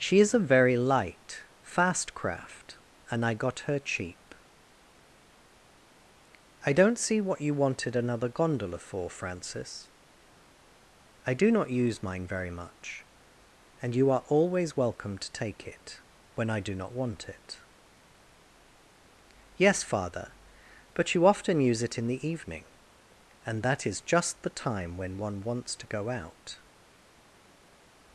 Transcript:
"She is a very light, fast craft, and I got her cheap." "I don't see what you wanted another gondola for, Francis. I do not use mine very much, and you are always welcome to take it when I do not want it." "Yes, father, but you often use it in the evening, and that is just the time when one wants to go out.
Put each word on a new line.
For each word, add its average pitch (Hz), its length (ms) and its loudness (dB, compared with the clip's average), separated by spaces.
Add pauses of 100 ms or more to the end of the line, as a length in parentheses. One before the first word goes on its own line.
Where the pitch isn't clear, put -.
"She - 180 6
is 208 140 6
a 247 60 6
very 127 380 6
light, 123 640 0 (180)
fast - 540 0
craft, - 640 -8 (320)
and 117 120 0
I 117 120 2
got - 320 -4
her 143 100 0
cheap." - 560 -8 (2250)
"I 143 80 2
don't 202 240 6
see 220 240 0
what 185 180 -4
you 147 140 0
wanted 131 420 0
another 120 320 0
gondola 117 520 -2
for, 90 320 -6
Francis. - 800 -10 (1400)
I 131 80 0
do 202 160 6
not 196 180 2
use 123 320 2
mine 92 240 -4
very 90 240 -4
much, - 560 -12 (720)
and 120 140 -4
you 131 160 4
are 131 160 2
always 170 500 2
welcome 107 440 -2
to - 120 -10
take - 360 -8
it - 340 -16 (320)
when 113 160 -2
I 110 120 0
do 98 120 -6
not 92 200 -6
want 123 360 -6
it." - 300 -18 (2000)
"Yes, 190 280 4
father, 90 500 -4 (640)
but - 180 0
you 175 140 6
often 196 340 4
use 120 220 4
it - 160 -4
in 117 80 -2
the 127 200 -4
evening, 90 380 -8 (800)
and 110 160 -4
that 127 240 0
is 101 160 -4
just - 400 0
the - 160 -8
time 90 400 -4
when 92 220 -8
one 104 220 -4
wants 120 340 -6
to - 100 -16
go 107 240 -6
out. - 520 -10 (1500)